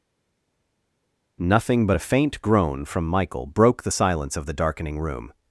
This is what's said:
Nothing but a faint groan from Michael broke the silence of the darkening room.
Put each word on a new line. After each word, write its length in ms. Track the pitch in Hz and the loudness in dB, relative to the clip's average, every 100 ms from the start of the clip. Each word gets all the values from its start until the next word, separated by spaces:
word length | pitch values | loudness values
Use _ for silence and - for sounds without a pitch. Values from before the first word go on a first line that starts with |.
| _ _ _ _ _ _ _ _ _ _ _ _ _ - | _ _ _ _ _ _ _ _ _ _ _ _ _ -4
Nothing 460 | 87 107 - 120 104 | 2 2 2 2 2
but 80 | |
a 60 | 85 | 0
faint 440 | - 127 147 - | 2 2 2 -2
groan 420 | 104 107 80 69 | 2 2 2 -2
from 200 | 73 92 82 | -6 -4 0
Michael 380 | 92 90 65 | 0 -2 -6
broke 380 | 69 87 117 123 | -6 4 4 4
the 80 | - | -4
silence 480 | - 98 82 71 - | 0 0 0 -4 -8
of 100 | 73 | -8
the 60 | |
darkening 480 | 76 80 - 80 76 | -2 -2 -2 -6 -4
room. 320 | 78 64 58 _ _ | -6 -8 -12 _ _